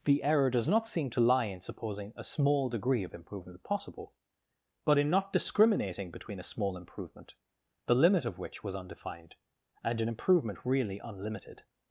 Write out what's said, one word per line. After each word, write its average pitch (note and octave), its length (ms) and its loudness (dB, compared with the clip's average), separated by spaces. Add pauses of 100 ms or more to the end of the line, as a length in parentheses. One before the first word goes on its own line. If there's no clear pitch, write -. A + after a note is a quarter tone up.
The C#3+ 180 4
error C#3+ 260 4
does A#2+ 180 2
not G#3+ 200 2
seem C#3+ 240 0
to A#2+ 100 2
lie A#2+ 240 6
in F#2+ 160 -6
supposing G#2 540 -6
a A2 80 -6
small C#3 460 2
degree A#2 340 0
of F2 100 -6
improvement F2+ 500 -10
possible, - 520 -6 (680)
but D3 140 4
in D3 140 2
not F#3+ 200 0
discriminating A2+ 800 2
between F#2 300 -8
a F#2 100 -4
small G2 260 -2
improvement, F2 600 -10 (500)
the A#2+ 100 4
limit E3+ 300 4
of F#2 140 -4
which - 240 -8
was F#2+ 120 -4
undefined, F2+ 600 -8 (480)
and A2+ 180 -2
an A2+ 60 2
improvement A#2 580 0
really B2 340 0
unlimited. G#2 640 -8 (260)